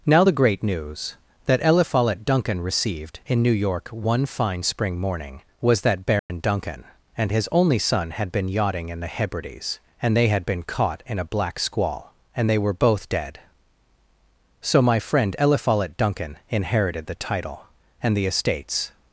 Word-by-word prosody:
Now 160 +3 +8
the 195 +1 +7
great 125 - +3
news 80 -7 -4 0.3
that 130 -1 +4
Eliphalet 130 - +3
Duncan 120 -8 +1
received 85 -3 -2
in 120 -2 +2
New 120 - +4
York 100 -5 -1
one 115 +3 0
fine 95 -8 -2
spring 95 -4 -1
morning 85 -8 -5 0.2
was 120 -4 +4
that 100 -7 +1
Baron 100 -5 0
Duncan 100 +1 -3 0.3
and 110 -3 -1
his 110 -2 +1
only 170 -8 +4
son 85 -6 +1
had 95 +3 -4
been 95 -1 -1
yachting 95 -4 -1
in 85 0 -8
the 85 - -6
Hebrides, 65 - -5 0.2
and 115 -2 +2
they 120 -1 +5
had 100 -4 +1
been 90 -3 -3
caught - - -2
in - - -5
a - - -3
black - - -3
squall, - - -2 0.2
and 115 -2 0
they 110 -1 +4
were 100 0 0
both 110 +2 +2
dead. - - -4 1.2
So - - +5
my 120 -3 +4
friend 115 -6 +1
Eliphalet 115 - +2
Duncan 90 -8 -2
inherited 95 -6 -1
the - - -6
title - - -5 0.4
and 115 -3 +2
the 100 -1 +1
estates." 95 - -1
105 Hz, 170 wpm, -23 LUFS, 90-120 Hz, 1.2 s, Now